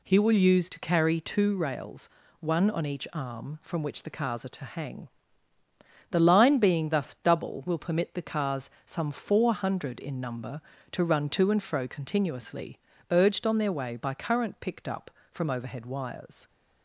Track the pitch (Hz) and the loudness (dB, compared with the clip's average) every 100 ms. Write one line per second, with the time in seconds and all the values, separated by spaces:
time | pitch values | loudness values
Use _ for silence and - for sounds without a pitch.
0 | - 190 214 220 185 185 170 - - 175 | 4 4 6 6 6 6 2 -8 0 2
1 | 160 165 - - 208 196 151 127 101 - | 2 0 -2 0 0 0 -2 -4 -8 -12
2 | - _ _ _ 156 160 202 196 151 143 | -14 _ _ _ -2 2 2 0 -4 -4
3 | - 156 127 117 123 151 - 170 147 - | -6 -6 -6 -8 -8 -12 -6 -4 -4 -6
4 | - - 135 120 127 - 127 - 135 - | -10 -6 -4 -4 -8 -10 -10 -8 -8 -10
5 | - _ _ _ _ _ _ _ _ - | -16 _ _ _ _ _ _ _ _ -20
6 | _ 175 165 185 254 277 202 170 156 151 | _ 4 6 8 8 6 4 2 2 0
7 | - - 175 170 - - 151 170 - 160 | -2 -2 2 2 0 -6 -4 -4 -2 -2
8 | - - - 156 139 135 - _ - - | -2 -6 -6 -4 -2 -4 -6 _ -8 -4
9 | 151 143 - 214 233 202 190 190 139 117 | -4 -4 0 4 4 2 0 -2 -4 -6
10 | - 131 127 117 113 147 - - _ - | -8 -6 -6 -6 -8 -10 -14 -20 _ -2
11 | 170 151 147 - 190 214 - 143 127 - | 2 2 0 2 2 2 0 -4 -4 -8
12 | 139 202 185 127 - - - - _ _ | -2 0 0 -4 -8 -10 -10 -14 _ _
13 | _ 175 196 196 226 220 208 160 123 117 | _ 4 4 4 0 0 0 -2 -4 -4
14 | 139 135 - 240 233 - - - - - | -4 -4 -2 0 0 -6 -8 -8 -8 -8
15 | - _ _ - 160 127 123 123 117 135 | -10 _ _ -6 -4 -2 -6 -10 -8 -6
16 | 127 - - - - _ _ _ | -6 -10 -14 -16 -18 _ _ _